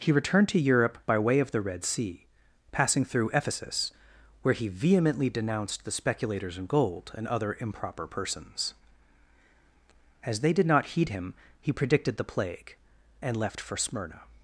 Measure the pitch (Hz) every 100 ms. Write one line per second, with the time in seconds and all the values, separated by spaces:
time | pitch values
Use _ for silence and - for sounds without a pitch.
0 | - 147 - 190 208 185 135 123 117 -
1 | - 110 110 139 131 117 101 90 - -
2 | 104 85 _ _ _ _ _ - 135 147
3 | 127 127 110 147 123 - - - - -
4 | - - - _ 135 120 107 92 151 190
5 | 160 139 131 113 113 107 104 - - -
6 | - 113 110 98 95 87 92 147 110 87
7 | - - 110 117 104 - 117 - 95 -
8 | 80 - 95 - - - - - _ _
9 | _ _ _ _ _ _ _ _ _ _
10 | _ _ - 107 151 175 165 147 - -
11 | 151 101 90 - - _ - 127 131 147
12 | - 107 127 - 95 85 - - _ _
13 | _ _ 135 113 107 - - 98 - 113
14 | 85 85 - -